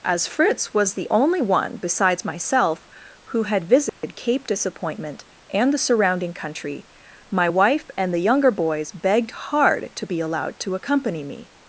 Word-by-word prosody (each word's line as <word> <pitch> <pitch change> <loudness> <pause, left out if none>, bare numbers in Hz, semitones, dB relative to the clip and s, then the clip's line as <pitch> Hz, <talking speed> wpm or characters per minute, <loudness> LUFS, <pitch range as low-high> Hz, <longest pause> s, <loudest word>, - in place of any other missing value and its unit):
As 175 -1 +1
Fritz 310 - +1
was 205 -2 +2
the - - -5
only 295 +11 +3
one 195 -7 0
besides 180 0 +1
myself 170 - 0 0.4
who 230 -1 -1
had 200 -5 -2
visited 280 +4 +2
Cape 245 +2 -2
Disappointment 175 -7 -5 0.2
and 235 +8 +2
the 290 - +1
surrounding 185 -9 +2
country, 150 -3 -9 0.4
my 180 -3 +2
wife 195 - +3
and 185 -2 -1
the 170 - +1
younger 255 +7 +4
boys 155 -5 -2
begged 200 +6 0
hard 290 -1 +1
to - - -7
be 175 -4 -4
allowed 160 0 -4
to 190 - -4
accompany 235 - -2
me. 140 - -13
190 Hz, 160 wpm, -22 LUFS, 170-240 Hz, 0.4 s, younger